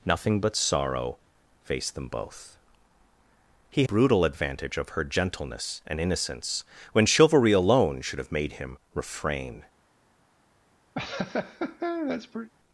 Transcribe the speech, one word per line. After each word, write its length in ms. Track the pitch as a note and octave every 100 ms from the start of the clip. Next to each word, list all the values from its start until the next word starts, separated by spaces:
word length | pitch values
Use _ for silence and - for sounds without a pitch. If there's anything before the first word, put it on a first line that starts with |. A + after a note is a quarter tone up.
Nothing 380 | F#2 E2+ A2 G#2
but 140 | G#2+
sorrow 640 | - - D2 C2+ B1+ B1 A#1+ _ _ _ _
faced 340 | - C2 -
them 120 | - B1+
both. 500 | A#1+ G#1 - - - _ _ _ _ _ _ _ _ _ _ _
He 120 | -
brutal 420 | B2+ G2+ C3+ G#2
advantage 540 | D#2+ C#2 C#2+ C2+ C#2 -
of 120 | C#2+
her 140 | -
gentleness 800 | D2 - F#2 - C#2 A#1+ - - -
and 140 | D#2
innocence 640 | F2 E2 - B1+ - - - - -
when 120 | A2
chivalry 480 | A2 - D#3 D3+ A#2
alone 480 | G2 F2+ C3 F2 C2+
should 180 | - C#2+
have 140 | C2+
made 200 | D2+ D2+
him 260 | - C2+ C2 _
refrain. 720 | - - - D#2 C#2+ C2 A1+ - _ _ _ _ _ _ _ _ _ _ _ _ - - - - A#3+ - - E4+ - E4+ E4+ C#4+ B3 - A3+ A3+ _ _